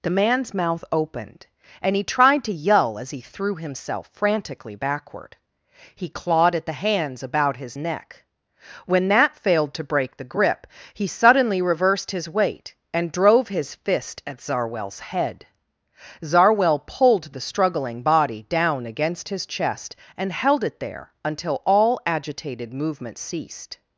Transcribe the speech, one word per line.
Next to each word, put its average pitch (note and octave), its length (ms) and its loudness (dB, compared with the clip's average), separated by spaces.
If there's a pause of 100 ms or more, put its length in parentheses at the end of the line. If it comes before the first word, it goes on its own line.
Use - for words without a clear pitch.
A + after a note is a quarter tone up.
The F3 60 -2
man's A3+ 440 0
mouth E3+ 380 -2
opened D#3 560 -4 (340)
and G3 140 0
he G3+ 80 0
tried C4+ 400 4
to G#3+ 100 -4
yell D3+ 440 2
as B2 140 -10
he C3 100 -8
threw G3 340 -6
himself C#3 520 -8
frantically G3+ 680 -4
backward. C3+ 640 -6 (580)
He E3+ 140 -8
clawed E3+ 460 2
at D#3 100 -4
the D#3+ 80 -6
hands D3+ 500 -2
about C#3 340 0
his B2 200 -12
neck. D3+ 500 -8 (640)
When F#3 220 2
that A#3 280 2
failed D#3 380 0
to D#3+ 80 -8
break C#3 340 -2
the C3 80 -12
grip E3+ 420 -2 (260)
he G3+ 140 -4
suddenly A#3 540 4
reversed F3+ 500 0
his E3 180 -6
weight E3+ 460 -2 (180)
and E3+ 200 -2
drove G#3+ 360 4
his F3 260 -4
fist - 500 -4
at C3+ 160 -10
Zarwell's A#2 600 -4
head. C#3 460 -6 (760)
Zarwell F3 560 4
pulled A#3+ 460 4
the C3+ 160 -12
struggling C#3 640 0
body C#3 460 2
down D#3+ 380 0
against D3+ 420 -4
his G3 160 -6
chest - 520 -6 (200)
and F#3+ 140 -4
held C4 320 0
it D#3 160 -4
there F2+ 320 -10 (140)
until D#3 400 -4
all G#3+ 420 4
agitated C#3 680 -6
movement C3+ 460 -6
ceased. - 600 -12 (200)